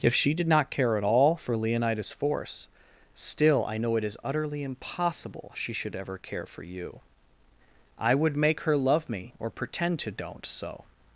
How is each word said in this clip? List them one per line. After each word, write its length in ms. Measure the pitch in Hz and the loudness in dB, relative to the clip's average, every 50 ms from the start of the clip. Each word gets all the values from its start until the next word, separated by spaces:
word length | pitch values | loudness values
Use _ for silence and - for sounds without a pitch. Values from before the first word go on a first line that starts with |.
"If 140 | - 127 - | 4 4 4
she 180 | - - 139 156 | 4 2 2 2
did 140 | 170 170 | 2 2
not 240 | 165 160 156 143 - | 4 4 4 4 2
care 260 | - - 131 120 110 | 0 0 2 2 2
at 60 | 104 101 | 2 2
all 320 | 101 113 123 135 156 170 | 4 6 6 6 6 4
for 200 | 160 - - 117 | 0 -2 -2 -2
Leonidas 560 | 113 110 113 117 117 117 113 113 107 101 - | 0 2 0 2 2 2 0 0 -2 -4 -8
Force, 560 | - _ 143 147 147 - - - - - - _ _ _ - _ - _ _ _ _ | -6 _ -2 0 0 -2 -4 -6 -10 -12 -12 _ _ _ -20 _ -20 _ _ _ _
still 520 | - - - - - 147 156 147 123 104 | -6 -4 -4 2 4 6 6 6 4 2
I 120 | 98 110 | 0 -2
know 180 | 110 113 117 117 | 0 0 2 2
it 80 | 113 107 | 2 0
is 140 | 104 101 - - | 0 -4 -4 -6
utterly 400 | 127 139 156 151 147 147 147 143 | -4 -2 -2 -2 -4 -4 -6 -6
impossible 880 | 135 131 - - - - - 175 175 165 - - 110 - - - - - | -6 -6 -8 -10 -10 -4 -2 -2 0 0 -2 -8 -8 -10 -10 -14 -12 -8
she 180 | - - - 110 | -8 -6 -4 -4
should 220 | - - 107 92 | -4 -4 -4 -6
ever 220 | 95 95 - 95 | -6 -6 -6 -8
care 280 | 92 - - 101 90 85 | -8 -8 -6 -6 -6 -6
for 180 | - - - 85 | -6 -10 -12 -12
you." 380 | 87 90 92 87 80 - - - _ _ _ _ _ _ _ _ _ _ _ - _ _ - - _ _ - | -10 -8 -8 -8 -8 -10 -14 -20 _ _ _ _ _ _ _ _ _ _ _ -20 _ _ -20 -20 _ _ -2
"I 160 | 107 117 127 | 2 2 4
would 200 | 139 156 160 143 | 4 4 2 2
make 260 | 147 151 156 156 - | 4 2 2 2 2
her 140 | - 160 151 | 0 2 2
love 340 | 143 131 131 143 - - - | 4 4 4 4 2 2 -2
me 240 | 113 92 92 123 - - | -6 -6 -6 -12 -12 -8
or 100 | 117 113 | -8 -8
pretend 480 | - - 127 - - - 175 175 175 143 | -6 -6 -8 -6 -4 -2 0 0 0 0
to 120 | - 110 | -2 -4
don't 340 | 101 - 85 90 92 - - | -4 -6 -8 -8 -10 -10 -10
so." 400 | - - - 85 85 - - - - _ _ _ _ _ | -8 -8 -6 -8 -8 -10 -12 -16 -20 _ _ _ _ _